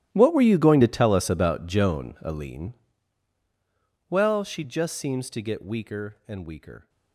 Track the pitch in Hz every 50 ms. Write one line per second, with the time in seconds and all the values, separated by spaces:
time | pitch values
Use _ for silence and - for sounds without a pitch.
0 | _ _ _ 190 233 311 349 285 254 226 202 160 147 156 156 143 120 113 - -
1 | 123 110 101 90 - - 95 80 92 85 76 - - 87 90 104 101 95 80 69
2 | 64 58 - _ - 78 78 76 71 67 62 69 82 107 127 _ _ _ _ _
3 | _ _ _ _ _ _ _ _ _ _ _ _ _ _ _ _ _ _ _ _
4 | _ _ 170 190 208 214 214 208 196 - - - 156 120 - 160 165 165 - -
5 | - 143 131 131 127 - - 120 101 110 107 - - 92 110 117 104 - 107 104
6 | 104 104 107 _ _ - 107 95 87 80 80 71 _ - - - _ _ _ _
7 | _ _